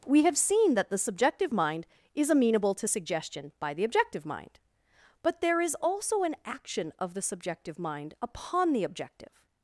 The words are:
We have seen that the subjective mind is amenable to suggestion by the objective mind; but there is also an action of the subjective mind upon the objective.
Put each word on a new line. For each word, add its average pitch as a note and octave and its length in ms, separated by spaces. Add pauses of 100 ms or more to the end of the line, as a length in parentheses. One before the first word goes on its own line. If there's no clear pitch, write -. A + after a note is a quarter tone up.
We D4 180
have D#4+ 140
seen G#4 380
that F#3+ 140
the G3+ 80
subjective A#3 540
mind E3 340 (300)
is D4 140
amenable A3 460
to A3 120
suggestion D#3+ 760
by D3 140
the E3+ 100
objective A#3+ 400
mind; B2 360 (640)
but F4 200
there E4+ 180
is E4+ 160
also G4 480
an D#4+ 120 (100)
action G#3+ 520
of F3+ 160
the F#3+ 80
subjective F3 560
mind D3+ 440
upon - 500
the A3 120
objective. - 600 (200)